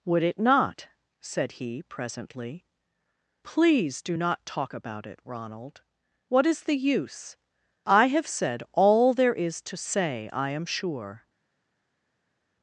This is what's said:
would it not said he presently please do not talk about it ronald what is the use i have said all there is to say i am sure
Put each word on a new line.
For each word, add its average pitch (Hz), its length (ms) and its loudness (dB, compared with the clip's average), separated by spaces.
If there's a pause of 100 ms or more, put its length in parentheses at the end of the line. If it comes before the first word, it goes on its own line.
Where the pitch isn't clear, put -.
would 170 180 2
it 170 160 -2
not 226 480 2 (320)
said - 340 -4
he 123 300 -8
presently 120 800 -10 (800)
please 285 580 2
do 175 160 -2
not 170 300 -2
talk - 280 -6
about 107 340 -10
it 104 180 -14
ronald 113 580 -12 (460)
what 254 180 4
is 330 160 0
the 302 140 0
use 254 600 -2 (500)
i 208 220 8
have 302 200 0
said 123 340 -4 (100)
all 220 420 6
there 247 200 2
is 170 280 -4
to - 140 -10
say 139 560 -4
i 135 180 -2
am 156 160 -4
sure 113 580 -8 (1400)